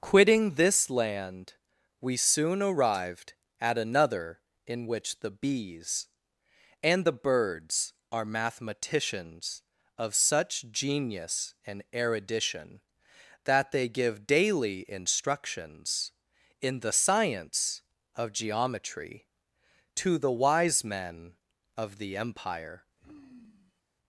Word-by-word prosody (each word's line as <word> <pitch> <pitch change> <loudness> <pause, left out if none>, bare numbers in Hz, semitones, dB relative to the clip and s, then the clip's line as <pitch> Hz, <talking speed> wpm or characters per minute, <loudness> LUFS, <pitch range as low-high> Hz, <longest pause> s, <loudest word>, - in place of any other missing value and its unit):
"'Quitting 215 +1 +7
this 170 +5 +5
land, 100 -7 -3 0.5
we 125 0 -3
soon 160 +9 +4
arrived 95 - 0 0.3
at 115 0 +1
another 115 - +1 0.2
in 120 0 -7
which 115 -2 -4
the - - -7
bees 100 -7 -4 0.7
and 175 +4 +4
the 165 -2 +3
birds 90 - 0 0.2
are 115 -1 -3
mathematicians 110 - -4 0.4
of 110 -2 -5
such 150 -3 +4
genius 135 -3 -2
and 100 0 -11
erudition, 115 -2 -2 0.6
that 135 0 +3
they 125 -2 +1
give 115 -4 -2
daily 145 - +3
instructions 80 -4 -2 0.5
in 130 -1 -2
the 110 -3 -4
science - - +3 0.3
of 115 -1 -5
geometry 110 +4 -4 0.7
to 180 -3 +2
the 145 -4 0
wise 145 +4 +4
men 90 -4 -9 0.4
of 110 -3 -7
the 100 -2 -9
empire. 110 +3 -8
115 Hz, 95 wpm, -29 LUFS, 100-140 Hz, 0.7 s, Quitting